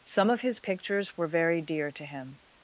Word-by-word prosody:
Some 195 Hz, +2 st, +4 dB
of 240 Hz, 0 st, +2 dB
his 250 Hz, -3 st, +1 dB
pictures 200 Hz, 0 st, -3 dB
were 170 Hz, -1 st, 0 dB
very 165 Hz, 0 st, +2 dB
dear 150 Hz, -2 st, -3 dB
to 150 Hz, +2 st, -9 dB
him. 135 Hz, -1 st, -12 dB
170 Hz, 205 wpm, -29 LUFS, 150-200 Hz, -, Some